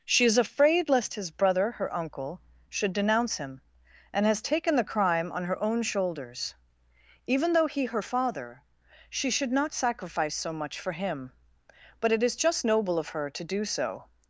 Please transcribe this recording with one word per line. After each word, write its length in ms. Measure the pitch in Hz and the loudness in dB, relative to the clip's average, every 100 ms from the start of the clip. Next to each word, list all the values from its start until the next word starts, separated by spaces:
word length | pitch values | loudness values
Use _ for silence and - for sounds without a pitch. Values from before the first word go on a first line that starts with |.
"She 220 | - - | 0 2
is 140 | 240 220 | 4 4
afraid 500 | 226 - 294 339 311 | 2 4 4 4 4
lest 240 | 254 - | 2 2
his 160 | - 175 | -8 -10
brother 440 | - 196 185 214 | 2 2 4 0
her 200 | - 190 | -2 -4
uncle 480 | 175 165 - 135 175 _ - _ | -2 -4 -6 -8 -8 _ -20 _
should 220 | - 202 | -4 -2
denounce 460 | 196 202 220 240 - | 0 2 2 2 -4
him, 240 | 139 131 _ _ _ - - | -6 -10 _ _ _ -20 -6
and 140 | - | 2
has 160 | 208 214 | 2 2
taken 340 | - 320 339 | 0 0 4
the 80 | 285 | 2
crime 480 | 208 214 190 165 170 | 2 2 4 2 0
on 120 | 175 | -4
her 180 | 180 185 | -2 0
own 220 | 214 233 | 0 0
shoulders. 720 | 220 202 185 151 123 123 - - _ _ _ _ _ _ - | 0 0 0 -2 -8 -8 -10 -10 _ _ _ _ _ _ -2
Even 260 | 262 339 | 0 2
though 140 | 330 311 | 2 2
he 180 | 277 | 0
her 160 | 247 233 | -2 -2
father, 640 | - 247 254 156 120 127 _ _ _ - - | -2 -2 -2 -4 -10 -14 _ _ _ -20 -12
she 200 | - 269 | -4 -2
should 220 | - 262 | 0 0
not 220 | 262 302 | 0 0
sacrifice 640 | - 247 233 175 - 156 - | -2 -2 -2 -6 -2 -2 -4
so 180 | 170 | -6
much 260 | 160 147 - | -6 -6 -6
for 140 | 190 | -6
him. 400 | 165 196 147 127 _ _ _ _ _ - _ | -4 -4 -4 -8 _ _ _ _ _ -20 _
But 120 | 226 | 0
it 100 | 220 | 2
is 140 | 240 - | 0 2
just 280 | 320 330 | 0 2
noble 360 | 233 220 196 170 | 2 2 2 -2
of 100 | 151 160 | -2 -4
her 140 | 143 | -6
to 120 | - 165 | -6 -6
do 180 | 196 | -4
so. 400 | 214 - 120 98 - _ | -4 -4 -4 -6 -14 _